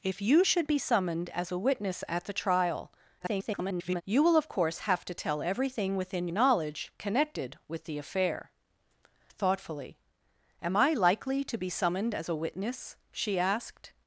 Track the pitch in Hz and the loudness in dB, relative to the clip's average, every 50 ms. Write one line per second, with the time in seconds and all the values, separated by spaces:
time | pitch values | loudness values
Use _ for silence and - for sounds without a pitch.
0 | - 190 185 - 196 214 277 330 381 - - 349 320 - 294 277 - - 240 202 | -4 -6 -6 -2 2 4 6 6 6 6 2 2 2 2 0 0 2 2 2 2
1 | 185 175 165 165 175 - - - 180 - 185 180 196 262 269 - 208 196 180 - | 2 0 -2 -2 -4 -4 -4 -6 -4 -2 -4 0 2 0 0 2 -2 -4 -4 -4
2 | - - 165 175 - - 196 - - 202 180 180 180 175 151 101 73 - _ _ | -6 -4 -4 -4 -4 -4 -6 -2 0 2 2 4 2 2 0 -2 -6 -10 _ _
3 | - _ _ _ - - 208 190 - - 202 - 180 190 185 175 - - 180 175 | -20 _ _ _ -4 -2 -2 -2 -2 -4 -4 -4 -2 -2 -2 -2 -2 -2 -4 -4
4 | _ 190 202 269 302 349 330 320 302 - - 208 170 156 160 - - - 185 - | _ 0 2 4 4 6 4 4 2 0 0 0 0 0 0 -4 0 0 0 0
5 | - - - - - - 151 151 143 170 196 214 269 262 - - 196 190 196 190 | -2 -10 -10 -4 -2 -2 -2 0 -2 -2 0 0 -2 -2 -2 -2 -2 0 0 0
6 | 185 - - 180 180 175 165 196 240 277 247 180 156 151 151 - - - _ _ | -2 -2 -2 -2 -2 -2 0 2 4 4 4 2 0 -4 -4 -8 -12 -12 _ _
7 | - 208 202 254 302 302 _ 165 135 123 - - _ - 165 160 _ - 151 147 | -6 -2 0 0 0 0 _ -6 -6 -6 -8 -16 _ -8 -8 -8 _ -6 -6 -6
8 | 143 - - 190 185 175 135 - - - _ _ _ _ _ _ _ _ _ _ | -6 -4 -2 0 0 0 0 -4 -8 -14 _ _ _ _ _ _ _ _ _ _
9 | _ - _ _ _ _ - - 208 185 190 185 - - 156 147 131 73 - _ | _ -20 _ _ _ _ -6 0 2 2 2 0 -2 -8 -8 -8 -8 -10 -14 _
10 | _ _ _ _ _ _ _ _ _ _ _ _ - 175 185 196 247 311 320 240 | _ _ _ _ _ _ _ _ _ _ _ _ -4 0 2 4 4 4 4 4
11 | 190 175 185 - - 262 269 277 277 - - 185 185 185 - - 185 175 175 190 | 4 4 4 2 -2 -2 -2 -2 -2 -4 -4 -4 -4 -4 -2 0 0 0 0 0
12 | 214 233 214 - 165 - 165 151 165 - - 190 196 226 254 - - - - _ | 0 0 -2 -2 -2 -2 -2 -2 -2 -4 -4 -4 -4 -4 -6 -8 -12 -16 -18 _
13 | _ _ - - - 214 196 180 180 190 202 233 - - - - - - _ _ | _ _ -8 -6 -4 -2 0 0 2 0 0 -2 -6 -12 -18 -18 -20 -20 _ _
14 | _ | _